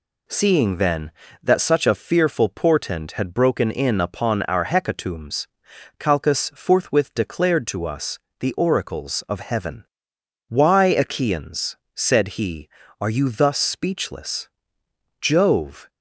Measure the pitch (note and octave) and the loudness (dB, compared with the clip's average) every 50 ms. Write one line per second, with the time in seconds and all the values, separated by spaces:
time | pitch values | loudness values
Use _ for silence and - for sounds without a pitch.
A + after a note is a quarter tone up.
0 | _ _ _ _ _ _ - - G#3 G#3 F#3 D#3+ A#2+ G2+ F#2 E2+ G2 F2+ E2+ D#2+ | _ _ _ _ _ _ -4 0 2 2 4 4 2 0 0 2 0 0 0 -2
1 | D#2 D#2 _ _ - - - _ _ - B2 - - - D#3+ E3 - A#2+ G#2 - | -4 -8 _ _ -20 -20 -20 _ _ 0 2 2 2 0 0 2 2 0 0 0
2 | - - F3 E3+ D#3+ D3 - - A#2 G2+ _ - - E3 D#3+ D3 - - F#2 D#2+ | -2 0 2 2 2 2 2 0 0 0 _ 0 2 2 2 2 0 -4 -6 -6
3 | D#2 D#2 - - G2+ F2+ F2 B2 B2+ C3 B2 - A#2+ A2 - - C#3 C3 A2 F#2+ | -6 -8 -6 -6 -6 -4 0 2 2 2 2 0 -2 -2 0 -2 0 0 2 0
4 | F2 F2+ - - A#2+ A2+ G#2+ G2+ - - F#2 F2+ E2+ - E3 F#3 - - G2 - | 0 -2 -2 -2 0 0 0 0 -2 -2 -2 -2 -2 0 -2 -2 0 -2 -6 -6
5 | - G2 F2 D#2+ D2+ C#2+ - - - _ _ _ _ _ - - - - _ _ | -6 -8 -8 -8 -10 -8 -8 -10 -10 _ _ _ _ _ -20 -20 -20 -20 _ _
6 | - D3+ C#3+ C#3+ - D3+ C#3+ - - - _ - - - F#3 F#3 F3+ - - D3 | 0 2 2 2 2 0 0 0 -4 -8 _ -8 2 2 2 2 2 2 0 0
7 | C#3 - _ A#2+ G#2+ - - - F3 F3+ F3 D#3 A#2+ - - F#2 E2 D#2+ D2 D2+ | 0 0 _ -4 -4 -4 -2 0 0 2 2 0 -2 -4 -6 -4 -6 -6 -6 -8
8 | - - - - _ _ _ _ - C3+ - - E3+ E3+ D3 G#2 F#2 - F#2 D#2 | -10 -10 -12 -12 _ _ _ _ -6 -4 -2 0 2 2 2 0 0 -2 -6 -6
9 | C#2+ C2+ - - - - G#2 F2+ - - A#2+ A2 F2+ E2 D2 B1 - _ _ _ | -6 -6 -8 -8 -4 -6 -6 -6 -4 -4 -4 -4 -4 -6 -10 -10 -18 _ _ _
10 | _ _ _ _ _ _ _ _ _ _ A#2 A#2+ D3 E3 F#3+ G3 F#3+ F#3 D#3 - | _ _ _ _ _ _ _ _ _ _ 2 4 4 6 6 6 4 4 4 2
11 | - - - - C3 A2 F2+ D#2 D2 D#2+ E2+ - - - - _ _ _ _ - | 0 0 -2 -4 -2 -2 -2 -2 -4 -8 -10 -8 -8 -8 -10 _ _ _ _ -6
12 | - - C3+ A2+ G2+ F#2+ - - A2 F2+ E2 D2+ D2 _ _ _ - - _ _ | -2 2 2 2 2 0 -4 -4 -4 -4 -4 -8 -12 _ _ _ -20 -20 _ _
13 | G#2 G#2+ A2 B2+ C#3 C3 A2 - D3 C#3+ C#3+ - - - - _ - - - - | -4 -2 0 0 -2 -2 2 2 2 2 2 -2 -4 -4 -4 _ -6 -6 -4 -6
14 | - - - - - - - - - _ _ _ _ _ _ _ _ _ _ _ | -8 -10 -10 -12 -10 -10 -10 -10 -12 _ _ _ _ _ _ _ _ _ _ _
15 | _ _ _ _ - - D3 E3+ G3+ G3 C3+ F2+ D2+ C#2 D2 - - _ _ _ | _ _ _ _ -2 0 2 4 4 4 4 2 0 -4 -12 -20 -20 _ _ _